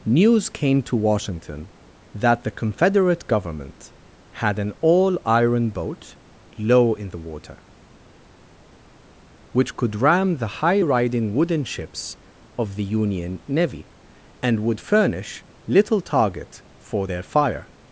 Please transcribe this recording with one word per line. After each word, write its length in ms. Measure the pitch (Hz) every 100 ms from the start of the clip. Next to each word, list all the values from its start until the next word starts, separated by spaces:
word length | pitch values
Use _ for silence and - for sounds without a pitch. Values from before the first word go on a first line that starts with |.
News 440 | 110 135 214 233 -
came 320 | - 143 135
to 120 | 123
Washington 720 | 117 107 107 - 85 - 73 85 - - - -
that 320 | 104 120 120
the 60 | 110
Confederate 760 | - 107 - 185 196 185 170 -
government 680 | 107 92 78 69 - - - - - -
had 260 | - 110 104
an 160 | 104 -
all 380 | 160 180 190 185 -
iron 420 | 117 120 120 113
boat, 460 | 98 85 175 - - - - - -
low 380 | 107 123 120
in 160 | 107 101
the 80 | 85
water, 420 | 80 78 - 69 - - - - - - - - - - - - - - - - - - -
which 240 | 123 131
could 220 | - 117 104
ram 400 | 131 180 190 151
the 260 | 110 -
high 180 | 165 202
riding 540 | 165 127 123 120 107
wooden 320 | 110 165 160
ships 520 | 131 - 80 - - - - - - -
of 160 | 107
the 100 | 98
Union 560 | 101 110 104 95 87 92 -
navy, 400 | 143 170 71 - - - - - -
and 160 | 127 113
would 200 | 110 110
furnish 640 | - 214 175 87 95 - - - -
little 340 | 156 208 214
target 640 | - 139 107 85 - - - -
for 300 | - 107
their 180 | 95 90
fire. 500 | - 147 139 73 - - -